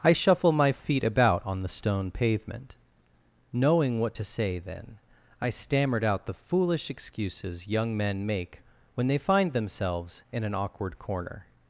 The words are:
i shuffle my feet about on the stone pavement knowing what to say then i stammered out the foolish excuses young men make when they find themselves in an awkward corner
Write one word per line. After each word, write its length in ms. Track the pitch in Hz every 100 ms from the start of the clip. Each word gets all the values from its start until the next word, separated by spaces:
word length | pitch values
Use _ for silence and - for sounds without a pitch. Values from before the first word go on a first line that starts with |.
i 100 | 160
shuffle 380 | 170 - 180 175
my 200 | 151 143
feet 320 | 131 - 139
about 400 | 113 110 117 90
on 160 | - 95
the 80 | 92
stone 400 | - 110 98 95
pavement 680 | - 117 110 - - 131 - _ _ _ _ _ _ _
knowing 460 | 123 135 170 135 117
what 160 | 113
to 100 | -
say 340 | 107 - 101 90
then 380 | 90 87 - 107 _ _ _ _
i 80 | 123
stammered 560 | - - 139 139 117
out 200 | 107 98
the 80 | -
foolish 560 | 92 - 180 175 165 -
excuses 800 | 135 - - 98 - 92 87 95
young 300 | 107 117 107
men 280 | 104 98
make 380 | 104 101 90 - _ _ _
when 120 | - 127
they 120 | 143
find 340 | - 196 185
themselves 680 | 123 104 - 95 87 87 - _
in 120 | 120
an 100 | 110
awkward 440 | 98 98 - 95 -
corner 480 | - 95 87 - - _